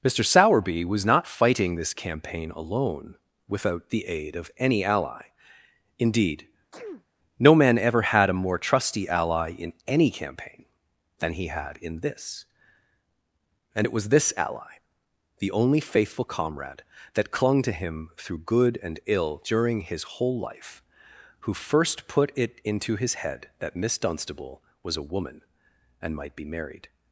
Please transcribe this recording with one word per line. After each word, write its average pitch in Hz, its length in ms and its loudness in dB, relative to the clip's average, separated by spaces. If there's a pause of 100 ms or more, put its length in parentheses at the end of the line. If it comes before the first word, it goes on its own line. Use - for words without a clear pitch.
Mister 123 200 2
Sowerby 104 600 6
was 95 220 -2
not 131 220 4
fighting 113 480 2
this 82 180 -4
campaign 80 580 -8
alone, 92 640 -4 (320)
without 92 420 -4
the 113 160 -4
aid 78 300 -6
of 85 220 -8
any 123 260 2
ally. 90 420 0 (760)
Indeed, 107 480 2 (920)
no 143 160 10
man 131 220 6
ever 113 240 2
had 104 300 4
a 92 120 0
more 92 140 0
trusty 110 500 0
ally 85 440 0
in 85 240 -10 (120)
any 143 220 2
campaign - 560 -10 (540)
than 82 160 -4
he 90 140 -6
had 76 340 -8
in 82 160 -10
this. - 480 -10 (1300)
And 107 120 2
it 110 100 0
was 107 160 0
this 143 280 4
ally, - 440 -6 (580)
the 95 120 -4
only 127 300 2
faithful - 440 0
comrade 69 580 -6 (320)
that - 160 0
clung 131 320 4
to 117 100 0
him 80 440 -6
through 85 220 -10
good 120 440 2
and 82 240 -6
ill 80 360 0
during 113 380 0
his 82 220 -8
whole 123 360 -4
life, - 440 -12 (580)
who 101 140 -4
first - 520 0
put 143 300 2
it 123 260 -4
into 104 340 -2
his 120 180 -2
head - 320 -8 (120)
that - 180 -8
Miss 120 200 -2
Dunstable 76 640 -6 (220)
was 87 140 -4
a 76 60 -6
woman 80 380 -6 (640)
and 80 120 -4
might 71 200 -10
be 76 100 -12
married. 80 440 -10 (240)